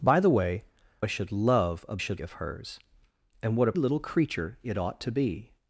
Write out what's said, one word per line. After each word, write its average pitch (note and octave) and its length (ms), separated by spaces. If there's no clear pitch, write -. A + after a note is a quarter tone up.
By C3+ 180
the G3 100
way, F#2 340
I G#2+ 60
should G2+ 260
love G2+ 560
a G#2+ 80
should F2+ 260
of D#2+ 120
hers, - 460
and A2+ 140
what A#2 120
a A2 60
little D3 260
creature C3+ 640
it G#2 140
ought F#2 260
to A#2 100
be. A2+ 400